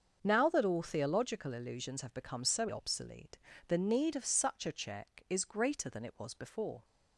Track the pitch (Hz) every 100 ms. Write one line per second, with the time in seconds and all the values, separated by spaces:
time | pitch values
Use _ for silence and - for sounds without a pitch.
0 | _ _ 196 214 302 330 202 170 165 160
1 | 143 185 247 226 143 120 123 123 123 135
2 | 127 - - 123 127 - 226 113 - -
3 | 120 113 - - - - - 175 196 233
4 | 320 285 - - 269 - 165 - - 101
5 | - - _ 190 - 208 254 294 127 -
6 | 226 - 104 - 127 - 196 117 _ _
7 | _